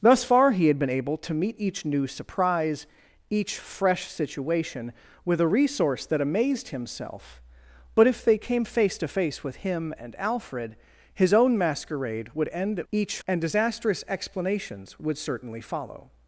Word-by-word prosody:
Thus 245 +3 +8
far 255 +2 +7
he 180 -9 +4
had 145 -2 +4
been 140 -3 +1
able 130 +4 -1
to 165 +1 -6
meet 190 +9 -1
each 195 -3 -3
new 145 -2 0
surprise, 155 -1 -1 0.4
each 210 -2 -1
fresh 185 -1 0
situation, 145 -5 -3 0.3
with 175 -1 +2
a 170 - +5
resource 230 - +2
that 155 -2 +1
amazed 230 - 0
himself, 120 - -9 0.5
but 225 +1 +9
if 255 - 0
they 225 -1 +6
came 240 +2 -1
face 210 -3 +1
to 160 - -3
face 160 -2 -2
with 135 -3 -7
him 165 -5 -3
and 120 0 -13
Alfred, 195 - -4 0.4
his 190 -1 +4
own 240 +2 +7
masquerade 140 - -2
would 155 0 -1
end 190 +2 -3
at 165 - -6
each 210 -2 -1
and 185 -3 0
disastrous 215 +4 0
explanations 185 - -5
would 155 -2 -3
certainly 115 -6 -6
follow. - - -9
175 Hz, 160 wpm, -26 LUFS, 145-210 Hz, 0.5 s, but